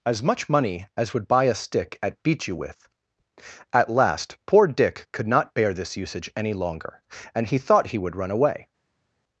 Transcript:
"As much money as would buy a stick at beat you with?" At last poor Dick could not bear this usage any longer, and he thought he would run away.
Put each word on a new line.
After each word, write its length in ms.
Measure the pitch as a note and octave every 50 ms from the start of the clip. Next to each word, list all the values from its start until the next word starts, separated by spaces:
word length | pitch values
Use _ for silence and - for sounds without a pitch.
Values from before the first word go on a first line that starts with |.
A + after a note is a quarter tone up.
| _
"As 200 | A#2+ A#2+ G#2 B2
much 260 | F3+ A#3+ - - -
money 380 | D3 D3 C3 G2+ F2+ F2 G2 _ _
as 160 | - A#2 A2 -
would 140 | A#2+ G2+
buy 160 | _ B2 B2+ C3+
a 100 | C3 A2+
stick 460 | - - - - A2+ E2+ - - -
at 220 | - G2 - _ _
beat 240 | D#3 D#3+ - -
you 80 | - F2+
with?" 320 | D#2 C#2 C2+ - _ _ _ _ _ _ _ _ _ _ _ _ - - - - - - _
At 160 | - A#2+ -
last 500 | - A2+ C3 B2 F#2+ D#2 - - - - _ _
poor 180 | - F#3 G#3 G#3+
Dick 420 | E3 C3 - A#2+ F2+ - - - _
could 160 | - - A2+
not 260 | G#2 A#2+ C#3+ D#3+ - _
bear 220 | - A2 G#2 F#2
this 200 | F2 F2 - -
usage 360 | G2+ F#2 E2+ - F2+ E2+ - _
any 180 | A2 G#2+ A2 G#2
longer, 500 | F#2+ F2+ F2 E2 D#2+ - - - _ _ _ - - - - _
and 100 | A#2 A#2
he 140 | G#2 C#3+ C3
thought 280 | - - G#3+ G3+ -
he 120 | G2+ - G#2+
would 160 | F#2 F2 D#2+
run 160 | F#2 F#2+ F#2
away. 360 | G2+ A2+ C#3+ C#3+ - - - _ _ _ _ _ _ _ _ _ _ _ _ _ _ _